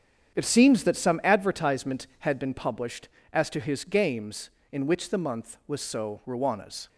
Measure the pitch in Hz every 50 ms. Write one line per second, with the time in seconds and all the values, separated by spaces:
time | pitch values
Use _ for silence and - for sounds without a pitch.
0 | _ _ _ _ _ _ _ 180 147 - - 233 247 285 262 190 - 180 - -
1 | - 185 165 165 - 180 202 214 190 196 175 - 170 143 135 127 - 135 131 127
2 | - _ _ _ - 156 139 123 139 135 127 - - 139 120 104 120 120 - -
3 | - - _ _ _ _ - 156 151 - - 160 110 143 139 127 - - - 202
4 | 208 160 123 113 104 107 104 - - - _ _ _ _ - 139 135 143 175 175
5 | - - - 196 165 143 120 117 113 - - _ _ - 147 135 - - - 117
6 | 107 107 107 - _ 127 123 120 135 135 113 101 90 - - - - _ _